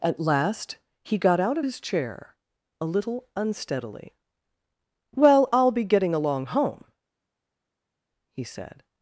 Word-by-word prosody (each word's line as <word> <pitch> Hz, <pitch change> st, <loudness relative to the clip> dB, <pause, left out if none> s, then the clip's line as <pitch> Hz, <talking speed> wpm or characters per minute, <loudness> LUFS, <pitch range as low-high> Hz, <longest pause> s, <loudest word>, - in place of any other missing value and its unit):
At 165 Hz, 0 st, -2 dB
last 160 Hz, +6 st, -1 dB, 0.3 s
he 215 Hz, -, -2 dB
got 180 Hz, -2 st, +3 dB
out 235 Hz, -, 0 dB
of 320 Hz, -, -2 dB
his 265 Hz, -2 st, -5 dB
chair, -, -, -6 dB, 0.4 s
a -, -, -4 dB
little 230 Hz, +9 st, -4 dB
unsteadily. 145 Hz, -, -6 dB, 1.0 s
"Well, 275 Hz, -2 st, +7 dB
I'll 255 Hz, +1 st, +5 dB
be 240 Hz, -2 st, -2 dB
getting 190 Hz, -4 st, +2 dB
along 145 Hz, -4 st, -2 dB
home," 285 Hz, +3 st, -2 dB, 1.5 s
he -, -, -9 dB
said. -, -, -14 dB
205 Hz, 125 wpm, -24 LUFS, 160-250 Hz, 1.5 s, Well